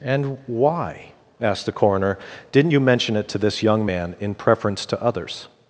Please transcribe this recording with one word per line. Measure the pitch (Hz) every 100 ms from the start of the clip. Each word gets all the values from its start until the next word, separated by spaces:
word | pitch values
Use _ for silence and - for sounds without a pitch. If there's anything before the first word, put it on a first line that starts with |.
"And | 135 139 139 131 131
why," | 117 143 170 95 - - - _ _
asked | 113 98
the | -
Coroner, | - 107 98 95 98 - - -
"didn't | 135 165
you | 143
mention | 131 120 - 107
it | 104
to | 98
this | 104 -
young | 107 110
man | 107 90 87 90
in | 101
preference | 101 - 113 107 98 -
to | 104
others?" | 117 98 67 - - _